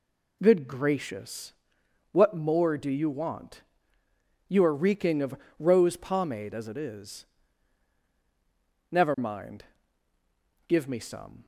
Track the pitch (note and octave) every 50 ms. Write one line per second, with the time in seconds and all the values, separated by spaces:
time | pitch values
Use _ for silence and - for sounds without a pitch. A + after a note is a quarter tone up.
0 | _ _ _ _ _ _ _ _ F3+ G#3+ A3+ E3+ C3+ B2+ C#3 B2 C#3 D3 D3 B2+
1 | - - G#2+ G2 A2 - - - - - _ _ _ _ _ _ _ _ _ _
2 | _ _ - E3+ G#3+ G#3 F3 E3 D3+ D#3 D#3 E3+ F3 E3 D3+ C#3 A#2 C#3 C3+ C#3+
3 | D#3 D#3 C3 C3+ D#3+ D#3+ A2 - - - - - _ _ _ _ _ _ _ _
4 | _ _ _ _ _ _ _ _ _ _ F3+ G3+ F3+ D#3+ D3 C#3 E3 G3 G#3 G#3
5 | - F3 D#3+ D3 C#3 C3 B2+ - - - _ _ D3+ E3+ F3+ F#3 F3 F3 E3+ -
6 | - - F#3+ F#3+ F#3 D#3 A#2+ G#2 G#2 G#2 G2+ A2+ A2 A2 G#2+ C#3 D#3 B2 G#2 G2+
7 | G2 - - - - _ _ _ _ _ _ _ _ _ _ _ _ _ _ _
8 | _ _ _ _ _ _ _ _ _ _ _ _ _ _ _ _ _ _ D#3+ F3
9 | F3 D3+ C#3 C3 A#2+ A2 G#2 G2 F#2+ A2+ G#2 G#2+ - _ _ _ _ _ _ _
10 | _ _ _ _ _ _ _ _ _ _ _ _ _ _ E3 E3 C#3 C3+ B2+ A2+
11 | - - - G2+ G2+ G#2 G#2 - A2+